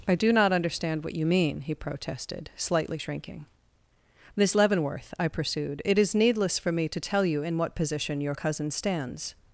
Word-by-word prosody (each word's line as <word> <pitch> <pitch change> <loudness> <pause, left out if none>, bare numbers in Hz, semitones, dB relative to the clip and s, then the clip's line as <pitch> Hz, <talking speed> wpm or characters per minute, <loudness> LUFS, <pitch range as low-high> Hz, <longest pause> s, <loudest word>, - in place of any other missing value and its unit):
"I 185 - +5
do 220 +6 +4
not 210 -4 +6
understand 170 -3 0
what - - -7
you 160 -2 -1
mean," 170 -3 +2
he 155 +3 -5
protested, 155 +4 -8
slightly 160 -1 -1
shrinking. 150 0 -8 0.9
"Miss 200 -1 +4
Leavenworth," 205 -9 +2
I 170 - +1
pursued, 150 -2 -3
"it 200 0 +3
is 210 -4 +5
needless 215 -4 +3
for 175 - -1
me 165 -1 0
to 175 - -5
tell 200 +5 +1
you 155 -4 0
in 165 +2 -3
what 165 0 -2
position 150 -3 -2
your 145 0 -2
cousin 150 0 -3
stands. 160 -6 -4
165 Hz, 185 wpm, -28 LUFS, 150-190 Hz, 0.9 s, not